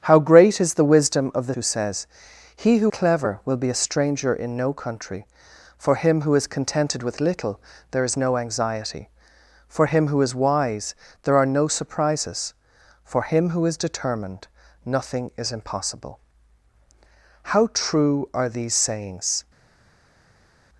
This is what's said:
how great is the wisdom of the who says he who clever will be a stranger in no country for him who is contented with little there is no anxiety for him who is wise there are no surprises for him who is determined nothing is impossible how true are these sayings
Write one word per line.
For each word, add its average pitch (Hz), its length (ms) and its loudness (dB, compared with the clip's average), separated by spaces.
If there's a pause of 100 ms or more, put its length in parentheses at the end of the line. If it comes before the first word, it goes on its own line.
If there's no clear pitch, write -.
how 160 120 8
great 165 420 8
is 175 140 0
the 147 160 2
wisdom 147 460 4
of 123 100 -2
the 131 80 -6
who 123 100 -4
says 104 460 -4 (480)
he 226 220 4
who 214 160 2
clever 156 600 0
will 131 100 0
be 127 140 -2
a - 140 -4
stranger 143 500 0
in 120 240 -6
no 135 160 -2
country 110 500 -10 (540)
for 139 160 0
him 160 260 2
who 147 140 0
is 139 120 2
contented 143 560 -4
with 120 160 -6
little 147 400 -2 (340)
there 131 120 0
is 120 100 -4
no 131 220 0
anxiety 113 720 -6 (640)
for 156 160 2
him 156 220 2
who 143 120 2
is 127 140 0
wise 131 600 0 (280)
there 139 160 4
are 135 80 4
no 143 200 0
surprises - 880 -4 (520)
for - 180 -2
him 165 280 0
who 165 140 0
is 165 140 -2
determined 107 680 -6 (360)
nothing 123 540 -4
is 117 120 -6
impossible - 720 -10 (1200)
how 226 320 2
true 147 640 0
are 123 160 -2
these 117 240 -6
sayings 101 680 -4 (1400)